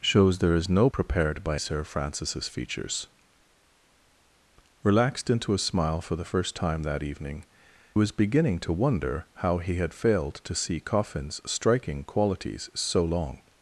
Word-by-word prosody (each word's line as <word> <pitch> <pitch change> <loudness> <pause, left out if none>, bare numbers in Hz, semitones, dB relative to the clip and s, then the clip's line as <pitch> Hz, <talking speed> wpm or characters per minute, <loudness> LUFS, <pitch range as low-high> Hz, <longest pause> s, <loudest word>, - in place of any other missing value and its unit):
Shows 95 -3 +6
there 85 -1 +4
is 85 +1 +1
no 100 +8 +6
prepared 85 - -1
by' 75 -2 -2
Sir 75 0 -3
Francis's 75 -1 -4
features - - -5 1.8
relaxed 120 +5 +4
into 115 -2 0
a 100 - +3
smile 80 -5 +1
for 90 -1 -5
the 85 +1 -4
first 90 +1 -1
time 80 -3 -2
that 75 -1 -3
evening. 70 0 -8 0.5
Was 105 0 +3
beginning 105 - +3
to 90 - -2
wonder 115 - 0
how 90 -1 +1
he 90 +1 -3
had 85 -2 -2
failed 110 -6 +1
to - - -6
see - - -1
Coffin's 70 +2 -3
striking 100 - +1
qualities 105 +1 -2
so 90 - +2
long. 85 -4 -2
90 Hz, 150 wpm, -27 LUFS, 80-105 Hz, 1.8 s, Shows